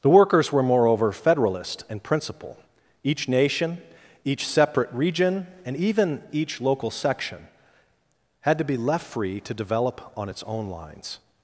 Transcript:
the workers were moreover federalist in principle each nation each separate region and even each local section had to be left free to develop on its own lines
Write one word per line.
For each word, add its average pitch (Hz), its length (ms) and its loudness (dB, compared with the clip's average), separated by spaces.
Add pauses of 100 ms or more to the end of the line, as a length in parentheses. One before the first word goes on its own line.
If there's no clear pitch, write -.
the 139 80 4
workers 185 420 6
were 139 120 4
moreover 117 480 4
federalist 104 760 0
in 107 100 -8
principle - 580 -6 (460)
each - 240 -2
nation 143 520 0 (460)
each 139 220 -4
separate 143 460 2
region 180 540 -2 (180)
and 127 120 -8
even 196 540 0
each 151 300 -6
local 127 300 -2
section - 580 -6 (920)
had 156 180 0
to 156 60 -2
be 139 120 -2
left 139 280 -2
free 101 380 -6
to - 140 -10
develop 113 640 -4
on 101 120 -8
its 92 160 -12
own 110 260 -8
lines 82 500 -14 (240)